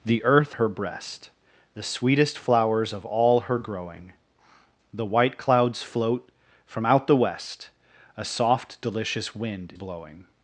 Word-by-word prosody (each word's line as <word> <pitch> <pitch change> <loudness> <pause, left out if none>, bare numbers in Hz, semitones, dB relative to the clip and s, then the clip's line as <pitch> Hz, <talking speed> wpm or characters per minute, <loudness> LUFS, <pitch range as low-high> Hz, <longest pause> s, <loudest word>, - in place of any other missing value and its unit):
The 115 -1 0
earth 145 +2 +4
her 115 -1 0
breast, 95 - -9 0.4
The - - -12
sweetest 145 +4 +1
flowers 110 -2 +1
of 100 -3 -10
all 120 +3 +3
her 125 0 -2
growing, 90 -5 -11 0.8
The 115 +2 -6
white 120 +4 +2
clouds 120 -3 +2
float, 120 +1 -3 0.4
from 115 - -7
out 135 +3 +4
the 150 - +6
west 120 - -3 0.5
A - - -8
soft - - -1
delicious 110 0 -4
wind 105 -6 -8
blowing. 90 -2 -14
115 Hz, 140 wpm, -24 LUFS, 100-120 Hz, 0.8 s, the